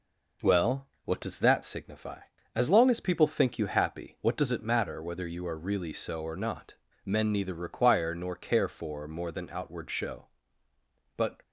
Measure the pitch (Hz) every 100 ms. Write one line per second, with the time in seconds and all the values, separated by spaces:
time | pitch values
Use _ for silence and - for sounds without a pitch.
0 | _ _ _ _ 98 87 98 135 - _
1 | - 90 101 - 113 131 - - - -
2 | - 73 - _ _ 113 123 202 254 233
3 | - 170 151 - 131 - 101 107 87 -
4 | 60 _ 110 - 127 123 - 120 87 78
5 | 82 87 87 87 90 80 85 101 85 76
6 | - 80 80 85 104 - - - _ _
7 | - 107 107 104 92 82 85 - 123 101
8 | 82 85 90 90 - 117 95 - 80 73
9 | 76 80 87 85 90 87 92 85 80 -
10 | 95 65 - _ _ _ _ _ _ _
11 | _ - 110 - _